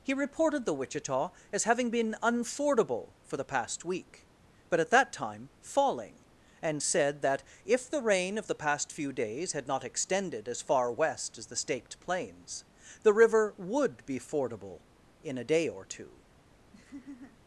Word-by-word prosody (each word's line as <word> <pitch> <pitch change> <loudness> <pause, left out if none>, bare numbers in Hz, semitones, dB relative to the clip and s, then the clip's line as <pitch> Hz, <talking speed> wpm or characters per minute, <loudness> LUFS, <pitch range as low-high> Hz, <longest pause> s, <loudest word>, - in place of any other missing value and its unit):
He 270 - -1
reported 295 0 0
the - - +1
Wichita 140 +2 -3 0.2
as 200 0 +2
having 235 +1 +3
been 230 -2 0
unfordable 285 - +1
for - - -7
the - - -5
past - - -3
week, - - -7 0.4
but 175 -2 +3
at 160 - +1
that 270 - +8
time 110 +6 -8
falling; 280 -1 -1 0.4
and 155 -3 -1
said 145 +1 +3
that 135 0 +1 0.2
if 250 0 +2
the 305 -3 -1
rain 200 -2 +2
of 215 - -5
the - - -2
past 145 -1 -1
few 145 -4 -5
days 135 +9 -3
had 145 -2 -6
not 135 -2 -1
extended 185 - -2
as 120 - -4
far 120 -1 +2
west 120 - -1
as - - -12
the - - -14
Staked - - -3
Plains, 90 0 -6 0.4
the 215 - +8
river 220 -1 +7
would 220 +10 -1
be 130 - -4
fordable 120 -7 -6 0.4
in - - -7
a 120 - -6
day 160 +6 +3
or - - -9
two. - - -13
180 Hz, 165 wpm, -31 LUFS, -, 0.4 s, that